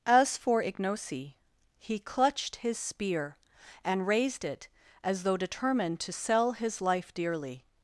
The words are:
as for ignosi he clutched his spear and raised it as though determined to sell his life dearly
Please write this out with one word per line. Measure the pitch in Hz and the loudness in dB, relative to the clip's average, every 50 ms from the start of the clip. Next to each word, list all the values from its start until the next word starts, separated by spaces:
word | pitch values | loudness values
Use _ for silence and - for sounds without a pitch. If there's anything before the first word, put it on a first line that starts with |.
| _ | _
as | - 240 254 277 277 - | 8 8 8 8 6 0
for | - - 254 233 226 | -2 0 2 2 2
ignosi | - 190 190 - 196 190 202 214 - - - 127 135 143 - _ _ _ _ _ _ _ _ | 2 -2 -4 -2 -2 -2 -2 -4 -6 -8 -8 -8 -8 -10 -16 _ _ _ _ _ _ _ _
he | _ - - 220 202 | _ -6 -6 -6 -6
clutched | _ - - - 254 285 285 - - - - | _ -6 2 4 4 4 4 0 -10 -10 -12
his | - - 233 226 | -4 -4 -4 -4
spear | - - - - - 208 196 180 160 143 143 143 _ _ _ _ - - - - - _ | -4 -8 -10 -8 -4 -2 -2 0 -2 -2 -4 -10 _ _ _ _ -20 -20 -20 -20 -8 _
and | 175 185 190 185 | -2 0 0 2
raised | 190 208 226 254 269 - - - | 2 2 2 2 0 -2 -4 -6
it | 156 135 - - - _ _ _ - - - - | -6 -6 -8 -12 -20 _ _ _ -20 -20 -6 -4
as | 185 196 185 180 | -2 -2 0 0
though | 196 190 | 0 0
determined | 185 190 175 - - 254 262 262 247 190 165 165 165 | 0 -2 -6 -4 -2 0 0 2 2 0 0 -2 -4
to | - - | -6 -10
sell | 175 - - - 226 226 233 247 | -8 -8 -2 2 2 4 4 2
his | 233 214 226 226 - - | 0 -2 -4 -6 -4 -2
life | 185 185 185 185 175 - _ | 0 0 0 0 -2 -6 _
dearly | 180 170 170 170 156 143 131 127 131 _ _ _ _ | -4 -2 -2 -2 -4 -6 -8 -10 -12 _ _ _ _